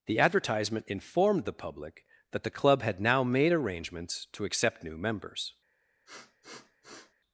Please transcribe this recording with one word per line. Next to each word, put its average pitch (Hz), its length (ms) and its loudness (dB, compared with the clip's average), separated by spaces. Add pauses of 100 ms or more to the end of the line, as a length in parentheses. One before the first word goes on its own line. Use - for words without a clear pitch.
The 110 120 0
advertisement 113 680 2
informed 170 580 0
the 98 80 -4
public 76 520 -12 (260)
that - 120 -6
the - 80 -4
club 139 300 4
had 107 180 -2
now 123 240 4
made 131 280 4
arrangements 87 800 -4
to 107 140 -6
accept - 380 0
new 80 140 -8
members. 95 580 -6 (1800)